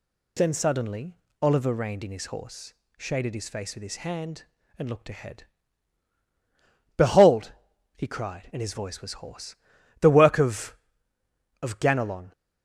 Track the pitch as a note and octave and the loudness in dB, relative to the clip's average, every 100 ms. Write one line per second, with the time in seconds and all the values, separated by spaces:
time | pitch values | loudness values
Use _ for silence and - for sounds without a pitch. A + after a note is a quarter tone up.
0 | _ _ _ - E3+ D3 D#3+ C3 A2+ G#2 | _ _ _ -2 -2 0 -2 -2 -4 -8
1 | D#3+ - _ _ D3 C#3+ B2+ A#2 A2 G2+ | -12 -18 _ _ 2 2 0 -2 -4 -6
2 | F#2+ F#2+ - - - - - _ _ _ | -10 -12 -10 -12 -12 -18 -20 _ _ _
3 | - C3+ B2 G#2 - A2 G2 - G#2 - | -6 -4 -4 -6 -10 -12 -12 -12 -12 -10
4 | E3+ E3+ D#3+ D#3 - _ _ - C3 A2+ | -8 -8 -8 -12 -18 _ _ -10 -8 -8
5 | - G#2 - - - _ _ _ _ _ | -12 -16 -16 -18 -20 _ _ _ _ _
6 | _ _ _ _ _ _ _ _ _ - | _ _ _ _ _ _ _ _ _ 0
7 | C#3+ F3+ F#3+ A2+ - - _ _ _ _ | 4 10 8 8 -6 -20 _ _ _ _
8 | C3+ - G#2 F2+ - C3 A2 A2 F#2+ - | -10 -8 -10 -12 -14 -8 -8 -8 -10 -10
9 | G2 - - - - - _ _ _ _ | -14 -14 -16 -16 -18 -20 _ _ _ _
10 | D#3+ C#3+ D3+ - C3 G#2+ - - _ _ | 6 10 8 6 0 0 -12 -18 _ _
11 | _ _ _ _ _ _ C3 G#2 C#3 C3+ | _ _ _ _ _ _ -12 -2 0 0
12 | G#2+ F#2+ F#2 _ _ _ | -4 -8 -14 _ _ _